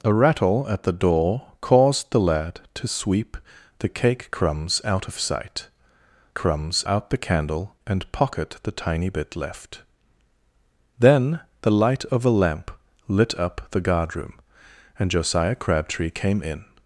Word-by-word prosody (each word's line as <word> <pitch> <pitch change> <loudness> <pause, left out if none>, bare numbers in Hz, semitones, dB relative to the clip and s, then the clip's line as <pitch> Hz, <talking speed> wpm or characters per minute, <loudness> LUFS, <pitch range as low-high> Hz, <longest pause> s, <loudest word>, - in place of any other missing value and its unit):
A 105 - +4
rattle 120 -2 +4
at 100 -3 -3
the - - 0
door 90 +5 +1
caused 135 +2 +5
the 120 - +3
lad 85 -3 0
to - - -6
sweep 100 +4 -2 0.4
the - - -3
cake 120 0 0
crumbs 80 0 0
out 95 -3 -2
of - - -9
sight, - - -4 0.7
crumbs 75 +4 0
out 100 +1 -1
the 135 - +1
candle, 85 -5 -2
and 95 -4 -3
pocket - - -2
the - - -4
tiny 85 +2 -3
bit 75 -4 -6
left. - - -10 1.1
Then 135 +5 +6 0.2
the 110 - +4
light 115 +6 +3
of 130 -1 -1
a - - +6
lamp 95 -9 +1 0.4
lit 110 +4 +2
up 90 0 -5
the 95 - -1
guardroom, 85 -2 -2 0.6
and 90 - -1
Josiah 85 -2 +1
Crabtree 80 +1 -1
came 100 +3 -1
in. 80 -4 -8
95 Hz, 145 wpm, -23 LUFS, 85-120 Hz, 1.1 s, Then